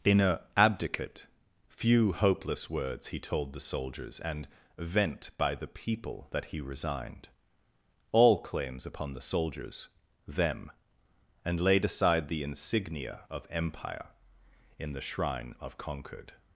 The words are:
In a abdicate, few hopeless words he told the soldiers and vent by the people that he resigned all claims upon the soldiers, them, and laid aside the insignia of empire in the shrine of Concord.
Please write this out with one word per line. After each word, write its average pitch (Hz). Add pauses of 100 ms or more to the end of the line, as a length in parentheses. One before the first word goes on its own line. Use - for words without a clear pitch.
In 101
a 95 (160)
abdicate, 101 (400)
few 117
hopeless 90
words 67
he 80
told 73
the 71
soldiers 65
and 76 (320)
vent 87
by 73
the 76
people 73
that 73
he -
resigned 69 (800)
all 113
claims 65
upon 71
the 65
soldiers, 71 (400)
them, 73 (760)
and 87
laid 95
aside 85
the 78
insignia 71
of 76
empire 80 (680)
in 78
the 67
shrine 64
of 69
Concord. - (220)